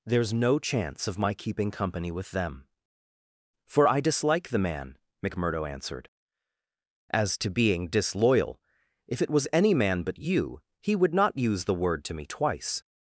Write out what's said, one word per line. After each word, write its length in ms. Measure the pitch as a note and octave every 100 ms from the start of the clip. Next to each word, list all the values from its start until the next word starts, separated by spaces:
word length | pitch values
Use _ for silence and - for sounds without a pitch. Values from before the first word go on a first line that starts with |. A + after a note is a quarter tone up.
"There's 280 | - A#2+ A2
no 240 | A2+ A#2+ D3
chance 500 | - B2+ D#2+ C2 -
of 120 | F#2
my 140 | G2+
keeping 380 | G2+ - G#2 G#2
company 400 | - F#2+ F2 E2+
with 200 | E2+ F#2+
them; 360 | F#2 E2+ C#2 C2+ _ _ _ _ _ _ _ _ _
for 220 | _ - C#3+
I 140 | C3+
dislike 480 | D3 - D3+ E3 -
the 100 | A2+
man," 380 | F2+ D2 C2+ C2+ _ _
McMurdo 460 | G2 F2+ F2 D#2+ D2+
answered. 400 | C#2 - C2+ - _ _ _ _ _ _ _ _ _ _
"As 260 | - G#2 -
to 120 | G#2
being 380 | F2+ A2+ F2 F2
disloyal, 720 | G#2+ - G2 A#2 B2+ B1+ C2 _ _ _ _ -
if 140 | -
it 80 | F#3
was 180 | D3+ C3+
any 200 | D#3+ G#3+
man 300 | E3 G2+ F#2
but 140 | F2 -
you 440 | D3+ F3+ C#2+ B1 _ _
he 160 | -
would 180 | G#3 F3+
not 240 | F3 G3+ -
use 280 | A#2+ G2
the 80 | F2
word 280 | F2+ F2+ D#2+
to 80 | -
me 120 | D#2+
twice." 600 | C#2+ - D3 D2+ - - _ _